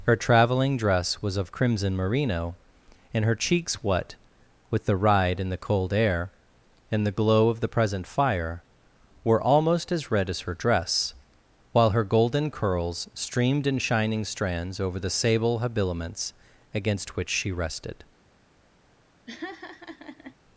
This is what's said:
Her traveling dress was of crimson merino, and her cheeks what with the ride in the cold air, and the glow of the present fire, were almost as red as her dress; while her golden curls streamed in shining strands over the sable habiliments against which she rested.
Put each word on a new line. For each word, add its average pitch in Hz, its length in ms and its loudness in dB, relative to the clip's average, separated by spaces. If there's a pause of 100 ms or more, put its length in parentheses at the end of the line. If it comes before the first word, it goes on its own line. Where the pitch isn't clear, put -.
Her 120 80 6
traveling 127 600 4
dress 95 440 0
was 98 160 -2
of 98 140 -4
crimson 101 440 0
merino, 92 600 -2 (580)
and 113 100 2
her 113 120 2
cheeks - 480 -2
what - 320 0 (560)
with 110 140 -2
the 104 100 2
ride 95 440 2
in 95 100 -4
the 92 80 -4
cold 95 360 -2
air, 92 380 0 (600)
and 107 140 0
the 101 60 0
glow 110 380 4
of 117 100 -2
the 117 80 -2
present 101 400 -2
fire, 87 580 -2 (600)
were 113 160 4
almost 156 500 2
as 165 200 -4
red 98 180 2
as 90 120 -6
her - 120 -6
dress; - 640 0 (580)
while 113 160 4
her 107 160 2
golden 120 440 2
curls 87 640 -4
streamed 135 540 0
in 135 100 0
shining 110 460 0
strands 90 560 -4
over 92 220 -2
the 110 80 -4
sable 113 500 0
habiliments 95 720 -4 (420)
against 104 440 -4
which 92 120 -4
she - 220 -4
rested. - 540 -6 (2500)